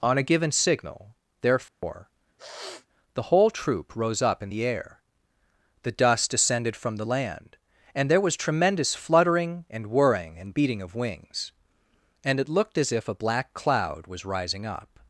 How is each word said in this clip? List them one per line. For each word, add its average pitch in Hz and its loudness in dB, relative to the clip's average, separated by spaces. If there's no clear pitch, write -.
On 127 2
a 139 0
given 165 0
signal, - -2
therefore, - -2
the 120 -4
whole 202 6
troop - -4
rose 113 -2
up 120 0
in 98 -10
the 107 -4
air. 120 -6
The 123 -4
dust 120 2
descended 120 0
from 110 -6
the 107 -6
land, 117 -6
and 139 0
there 175 6
was 180 0
tremendous 165 0
fluttering 170 2
and 113 -8
whirring 104 2
and 95 -12
beating 127 0
of 87 -12
wings, - -8
and 135 0
it 131 -2
looked 185 0
as 139 0
if 113 -2
a 104 -6
black 113 -2
cloud 92 -2
was 90 -12
rising 95 -4
up. - -12